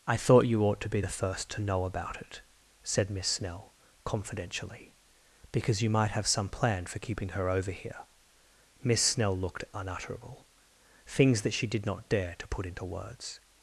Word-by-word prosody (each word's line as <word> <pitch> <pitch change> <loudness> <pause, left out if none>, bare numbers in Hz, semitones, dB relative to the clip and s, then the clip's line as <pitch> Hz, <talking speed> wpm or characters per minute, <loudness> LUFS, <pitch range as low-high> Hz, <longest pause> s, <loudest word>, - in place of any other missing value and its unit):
"I 120 - +3
thought 125 +2 +8
you 115 -3 +3
ought 105 0 +2
to 110 - -4
be 105 -1 0
the 95 -1 -2
first 95 +1 -3
to - - -5
know 95 -3 0
about 95 - -6
it," - - -14 0.4
said 105 -1 +1
Miss 95 -1 -4
Snell, 95 -5 -2 0.3
confidentially, - - -7 0.6
"because 115 -1 +1
you 115 - +3
might 110 -1 +3
have 105 -2 -3
some 105 -1 +4
plan 100 -8 0
for - - -7
keeping 95 - -6
her 90 0 -2
over 95 +1 -1
here." 85 - -12 0.7
Miss 115 -3 +4
Snell 100 -6 +4
looked 95 -1 -5
unutterable - - -9 0.6
things 130 -6 +5
that - - -1
she 125 - 0
did 105 -1 -3
not 100 +2 -5
dare 90 -3 0
to - - -11
put 100 - -6
into 90 +1 -9
words. 85 -2 -10
100 Hz, 180 wpm, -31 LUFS, 95-110 Hz, 0.7 s, thought